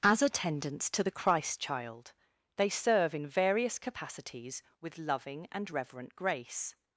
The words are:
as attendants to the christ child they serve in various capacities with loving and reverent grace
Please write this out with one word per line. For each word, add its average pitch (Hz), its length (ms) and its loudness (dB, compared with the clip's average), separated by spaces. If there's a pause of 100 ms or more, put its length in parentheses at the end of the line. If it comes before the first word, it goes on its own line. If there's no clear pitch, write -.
as 208 200 6
attendants 151 720 0
to 214 60 2
the 156 100 2
christ - 480 2
child 120 540 -6 (420)
they 202 140 2
serve 185 440 4
in 147 140 -4
various 196 500 2
capacities - 840 -10 (180)
with 165 180 -10
loving 147 540 -4
and 202 180 -6
reverent 131 460 -6
grace 165 640 -4 (200)